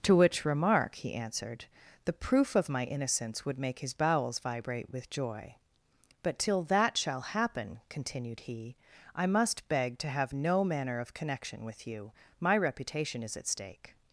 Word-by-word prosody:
To 195 - +9
which 175 -2 +7
remark 165 +9 +4
he - - -7
answered, 115 0 -5 0.4
the 170 - 0
proof 260 +8 +3
of 190 -7 +4
my 130 -3 -1
innocence 125 -4 -1
would 140 -2 -3
make 130 -2 -3
his 135 -4 -5
bowels 155 -5 +2
vibrate 120 -1 -5
with 125 -1 -9
joy; 115 -7 -6 0.7
"but - - -2
till 195 -4 +2
that 200 +7 +4
shall 130 +9 -1
happen," 125 - -2
continued 120 -5 -7
he, 120 0 -10 0.4
"I 180 - 0
must 220 +4 +3
beg 125 -5 0
to 155 - -3
have 135 -2 -1
no 170 +8 +2
manner 135 -9 -1
of 120 - -10
connection 135 -7 -6
with 110 0 -11
you, 110 -2 -10 0.3
my 185 +4 +5
reputation 150 - -2
is 110 - -5
at - - -11
stake. - - -5
135 Hz, 170 wpm, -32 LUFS, 120-170 Hz, 0.7 s, To